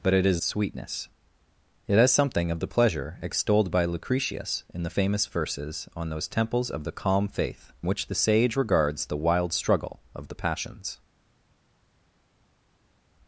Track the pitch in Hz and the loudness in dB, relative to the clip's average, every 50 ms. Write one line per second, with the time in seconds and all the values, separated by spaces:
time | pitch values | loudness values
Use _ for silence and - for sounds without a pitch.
0 | - 95 92 95 92 98 92 85 - - - 104 104 - - 60 57 - - - | 4 4 4 4 4 4 2 2 -2 -4 -2 -2 -2 -2 -4 -10 -10 -10 -10 -12
1 | - - _ _ _ _ _ _ _ _ _ _ _ _ _ _ _ - 101 104 | -12 -14 _ _ _ _ _ _ _ _ _ _ _ _ _ _ _ 2 6 6
2 | 120 131 - - 143 131 - 90 85 85 85 82 90 - - - 120 113 90 76 | 6 6 4 2 2 2 0 0 0 0 0 -2 -4 -2 2 2 4 4 2 0
3 | 67 73 87 - - 78 - - - - 104 107 104 90 82 90 87 85 87 82 | -6 -6 -10 -8 -8 -6 -6 -4 0 2 2 2 2 2 2 0 2 0 -2 -4
4 | - - 131 135 - - - - - - - - - - - 87 85 82 - - | -2 -2 -2 -2 -2 -4 -6 -6 -6 -6 -8 -8 -10 -10 -6 -4 -4 -2 0 0
5 | 95 98 104 101 - - - 87 78 - - 71 73 76 78 - - - - 87 | 2 2 2 0 -2 -2 -2 -2 -2 -2 -4 -6 -6 -8 -8 -10 -12 -12 -8 -6
6 | 82 80 78 78 - - - 110 110 110 - 123 127 123 - 78 73 80 - - | -6 -4 -4 -6 -6 -2 0 0 0 0 0 -2 -2 -2 -6 -6 -6 -6 -8 -2
7 | - 98 95 98 104 98 - - 80 67 - - - - - _ - 87 101 - | 0 2 2 2 2 0 -2 -2 -2 -2 -4 -10 -18 -20 -14 _ -2 -2 -2 -2
8 | - - - - - 113 107 110 120 123 113 135 131 104 95 82 76 73 76 - | -2 -6 -4 0 2 4 4 4 4 4 2 0 0 4 4 4 4 2 0 -4
9 | - - 76 73 78 82 85 90 87 85 - - - - 104 82 - - - - | -4 -4 -4 0 2 2 2 2 0 -2 -4 -4 2 2 2 2 2 -6 -10 -14
10 | _ _ - - 73 - - - - 85 80 - - - 107 - - - - _ | _ _ -14 -14 -12 -10 -10 -4 -4 -4 -4 -4 -8 -10 -12 -10 -12 -12 -12 _
11 | _ _ _ _ _ _ _ _ _ _ _ _ _ _ _ _ _ _ _ _ | _ _ _ _ _ _ _ _ _ _ _ _ _ _ _ _ _ _ _ _
12 | _ _ _ _ _ _ _ _ _ _ _ _ _ _ _ _ _ _ _ _ | _ _ _ _ _ _ _ _ _ _ _ _ _ _ _ _ _ _ _ _
13 | _ _ _ _ - | _ _ _ _ -20